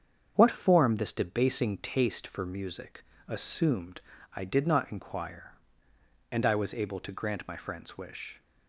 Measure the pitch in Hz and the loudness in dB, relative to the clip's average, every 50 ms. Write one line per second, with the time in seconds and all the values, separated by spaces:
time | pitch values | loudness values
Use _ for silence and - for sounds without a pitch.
0 | _ _ _ _ _ _ _ - 220 240 - - - 196 180 170 143 117 110 104 | _ _ _ _ _ _ _ 8 8 8 6 2 4 6 8 8 8 6 4 2
1 | 107 - - - 98 87 _ 120 127 131 - - 127 110 101 - - - - 135 | 0 -2 0 -2 -4 -2 _ 2 2 2 2 0 0 0 -2 -4 -6 -4 0 0
2 | 127 107 - - - - - - 92 90 92 98 98 92 85 - - - _ - | 0 0 0 -6 -10 -8 -8 -6 -6 -6 -6 -6 -6 -6 -8 -10 -14 -14 _ -20
3 | - _ - - - - 113 101 - - - - 165 160 127 95 85 90 92 - | -20 _ -20 -20 -10 -6 -4 -4 -2 -2 0 2 2 2 2 0 -4 -10 -14 -16
4 | - - - - - _ - 101 98 95 131 139 143 165 160 135 - - 104 98 | -18 -18 -20 -20 -20 _ -8 -8 -6 0 0 0 2 4 2 2 0 -2 -10 -10
5 | - - - 90 85 82 85 87 - - - _ _ _ _ _ _ _ - _ | -10 -8 -6 -6 -6 -8 -10 -16 -18 -20 -20 _ _ _ _ _ _ _ -20 _
6 | _ _ _ _ _ _ - 113 113 117 107 107 104 98 - 120 107 98 98 90 | _ _ _ _ _ _ -2 0 2 2 2 2 0 -2 -2 -4 -4 -4 -4 -8
7 | - - 95 - - 107 104 95 - - 87 - - - 87 85 - - - - | -8 -8 -8 -4 -4 -4 -4 -4 -6 -10 -10 -10 -8 -10 -10 -8 -12 -14 -12 -12
8 | 90 - - - - - - - _ _ _ _ _ | -12 -12 -12 -12 -12 -12 -14 -18 _ _ _ _ _